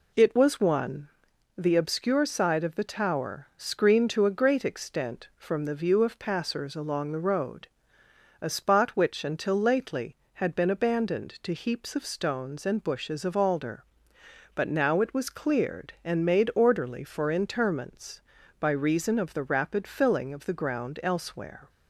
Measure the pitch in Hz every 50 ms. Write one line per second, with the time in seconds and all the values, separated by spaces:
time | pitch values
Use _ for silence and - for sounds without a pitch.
0 | _ _ _ - 226 220 - 240 269 285 - - 214 175 151 135 127 - 139 147
1 | 147 - _ _ _ _ _ _ _ _ _ - 170 175 170 170 165 - - -
2 | - 240 262 285 294 277 - - 196 175 160 160 165 165 - - 208 - - 208
3 | 214 185 165 139 127 107 98 - - _ _ _ - - - - 214 208 214 226
4 | 233 220 - 226 202 202 190 - 262 269 285 254 - 151 - - - - - 165
5 | 131 120 120 - - - _ _ - - 165 151 151 147 147 143 165 175 185 214
6 | 226 233 - _ - 220 196 180 160 - - 143 143 139 - 160 151 151 147 143
7 | 147 147 156 160 170 190 202 180 135 120 - - - _ _ _ _ _ _ _
8 | _ _ _ _ _ _ _ _ - 160 - - _ - 196 202 233 - - 208
9 | 175 - - - - 147 156 - - 202 190 202 208 233 254 262 247 - - 131
10 | 117 - - _ _ _ _ - 190 175 156 - 175 180 196 196 240 233 233 233
11 | 226 196 165 110 104 - - - - - 170 - - 233 233 - - - - 285
12 | - - - - - 156 135 131 131 131 143 147 - 190 208 214 _ 165 135 -
13 | - - 156 147 - 185 175 202 196 190 180 156 139 117 110 - _ _ _ _
14 | _ _ _ _ - - - - - _ _ - 139 - 151 160 143 143 156 185
15 | 226 226 - 269 247 - _ - - 302 302 254 160 - - 90 - - - _
16 | _ 165 170 165 165 175 175 196 226 - - - 233 240 240 175 135 123 123 123
17 | 139 - - - 151 151 156 180 202 - - 240 233 208 170 135 123 - - _
18 | - - - - _ _ _ - - - _ _ - 151 147 139 139 151 156 165
19 | - 220 220 240 185 - - 160 135 - 147 135 143 - - 208 190 - - -
20 | 277 254 196 135 127 135 143 139 - - 180 - 160 139 123 120 120 123 151 -
21 | - 180 180 170 - - - - - - - - - _ _ _ _